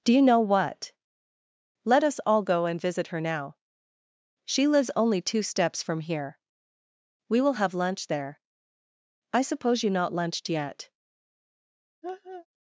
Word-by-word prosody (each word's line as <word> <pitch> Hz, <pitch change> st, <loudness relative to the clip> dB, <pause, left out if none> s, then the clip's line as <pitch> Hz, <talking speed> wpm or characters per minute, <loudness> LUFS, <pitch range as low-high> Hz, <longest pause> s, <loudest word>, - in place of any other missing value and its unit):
Do 235 Hz, -, +5 dB
you 270 Hz, -, +7 dB
know 245 Hz, -4 st, +7 dB
what? 200 Hz, -, 0 dB, 0.9 s
Let 255 Hz, +6 st, +5 dB
us 295 Hz, -3 st, 0 dB
all 215 Hz, 0 st, +4 dB
go 180 Hz, -3 st, +1 dB
and 170 Hz, 0 st, -3 dB
visit 180 Hz, -1 st, -3 dB
her 165 Hz, -3 st, -6 dB
now. 160 Hz, -4 st, -5 dB, 0.9 s
She 275 Hz, +1 st, +2 dB
lives 290 Hz, -3 st, +3 dB
only 220 Hz, -4 st, +2 dB
two 215 Hz, +5 st, -1 dB
steps 185 Hz, -5 st, -1 dB
from 165 Hz, -1 st, -4 dB
here... 150 Hz, -4 st, -6 dB, 0.9 s
We 225 Hz, +2 st, +3 dB
will 280 Hz, +2 st, +3 dB
have 195 Hz, -7 st, -1 dB
lunch 180 Hz, +2 st, -3 dB
there. 145 Hz, -2 st, -6 dB, 0.9 s
I 240 Hz, -, +3 dB
suppose 245 Hz, -5 st, -1 dB
you 210 Hz, -, +2 dB
not 180 Hz, -2 st, -1 dB
lunched 170 Hz, 0 st, -4 dB
yet?" 160 Hz, -, -5 dB
190 Hz, 140 wpm, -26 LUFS, 170-240 Hz, 0.9 s, you